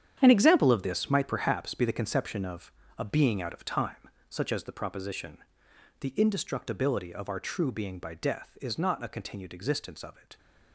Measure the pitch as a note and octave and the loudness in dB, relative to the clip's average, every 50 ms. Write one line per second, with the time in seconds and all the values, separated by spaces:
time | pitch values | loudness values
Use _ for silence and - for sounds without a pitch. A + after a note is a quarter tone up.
0 | _ _ _ - - B3 B3 G3 G#3 D4+ F#4 - D#3+ C3 A#2+ G2+ F#2 F#2 F2 - | _ _ _ 6 8 8 10 10 8 6 8 8 8 6 6 4 2 -4 -4 -4
1 | - - C#3 C#3 C3 - A#2 G#2+ - - B2 E2+ - - - - B2+ A2+ - - | -2 0 2 0 2 0 -4 -2 0 0 0 -2 -4 -12 -2 0 0 0 2 -2
2 | A2+ - - C#3 - - - G#2 F#2+ F#2 F2+ - - - _ _ - - _ - | -2 0 0 -2 -2 -2 -6 -4 -4 -4 -6 -10 -12 -20 _ _ -20 -20 _ -8
3 | A#2+ G2+ - D3+ D3 B2 G#2+ F#2+ F2 E2 - - - - - D3 B2 G2 - - | -6 0 2 4 4 4 2 0 -4 -6 -8 -10 -10 -4 -2 -2 -2 -2 -6 -14
4 | - - _ _ _ _ - - C#3+ - A#2 G2 - - - - G#2+ F#2+ - G2 | -20 -20 _ _ _ _ -6 -6 -2 -2 -2 -4 -4 -8 -8 -6 -6 -6 -6 -6
5 | F#2+ G2+ F#2+ - - D#2+ D#2 - - _ _ _ _ _ - - - _ _ _ | -6 -6 -6 -8 -10 -12 -16 -18 -20 _ _ _ _ _ -20 -20 -20 _ _ _
6 | - C3+ - - A3 A3 G3+ F3+ - - C#3+ B2 - - G#2+ F#2 C3 C#3+ B2+ G2+ | -10 -6 0 2 2 2 2 -2 -4 -4 -6 -6 -4 -6 -2 0 0 0 0 0
7 | - F2 F2+ F#2+ G2+ - G2 F#2+ - - - - E3 C3+ G#2+ A2 G#2 F#2+ F#2 F2 | -4 -6 -10 -10 -6 -6 -6 -6 -6 -6 -2 0 -2 0 0 -4 -6 -6 -6 -8
8 | F2 E2 E2 D#2+ - C#3+ A#2+ - - - _ - - B2 A2 - F3 F#3+ D#3+ - | -8 -10 -10 -4 -2 -2 -2 -4 -10 -18 _ -10 -8 -6 -4 -2 -2 -2 -2 -4
9 | A#2+ A2+ - A2+ - - - G2+ F#2 E2+ - F2+ G#2 B2 D3 - - - E2 - | -6 -8 -8 -8 -8 -8 -10 -10 -10 -10 -12 -6 -4 -4 -4 -4 -6 -12 -14 -14
10 | - E2 - - - _ - _ _ _ _ _ _ _ | -14 -16 -16 -20 -20 _ -20 _ _ _ _ _ _ _